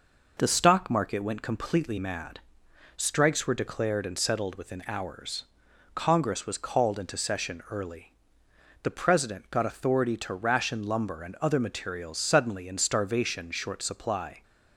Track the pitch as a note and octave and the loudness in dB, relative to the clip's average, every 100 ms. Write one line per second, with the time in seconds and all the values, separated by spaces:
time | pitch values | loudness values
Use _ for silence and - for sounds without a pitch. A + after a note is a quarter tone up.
0 | _ _ _ - B2 - F3 F#3 - A2+ | _ _ _ 2 2 6 6 6 4 0
1 | G2 G#2 G2+ G#2+ - A2 - E3+ D3 G#2 | 2 -2 -2 -4 -4 -4 2 0 2 -4
2 | F#2+ F2 D2+ - - - - - - - | -2 -4 -8 -16 -20 -20 -20 -20 -20 -4
3 | - - D3+ D#3 - A#2 G#2+ - A2+ G#2 | -2 4 4 4 -2 -2 -2 -2 0 0
4 | F#2+ F#2 - A2 G2 F#2 F2 F#2 G2+ G2+ | -2 -2 0 0 -2 -6 -10 -10 -6 -6
5 | F2+ - - - - _ _ _ - - | -6 -10 -10 -10 -10 _ _ _ -12 -2
6 | - E3 A#2 F#2+ - G2 - C3 A#2 G#2 | 2 4 2 -2 -4 -8 0 2 2 0
7 | F2+ F#2+ - G2+ - F2 - G#2 F2+ E2 | -6 -6 -2 -2 -4 -8 -8 -6 -6 -10
8 | - _ _ _ _ _ - - - - | -18 _ _ _ _ _ -20 -6 -6 0
9 | - F3 B2+ F#2 - B2 A2+ - C3+ C3 | 4 4 2 -8 -2 0 0 0 2 4
10 | A#2+ G#2+ - F#2 A2+ B2 - A2+ G#2 A2+ | 2 -2 -4 -2 2 2 0 -4 -2 0
11 | G#2 D#2+ E2+ - D3+ C#3+ A2 - - F2+ | 0 -4 -10 -2 2 2 2 -4 -6 -6
12 | E2 D#2+ - D#3 A#2+ F#2+ F2+ F#2 - A2+ | -6 -4 4 4 4 -6 -8 -2 2 2
13 | G2+ A#2 A#2 - E2+ - - G2 - - | 2 0 0 -4 -6 -6 -6 -6 -6 -4
14 | A#2 G2 E2+ - _ _ _ | -4 -2 -4 -12 _ _ _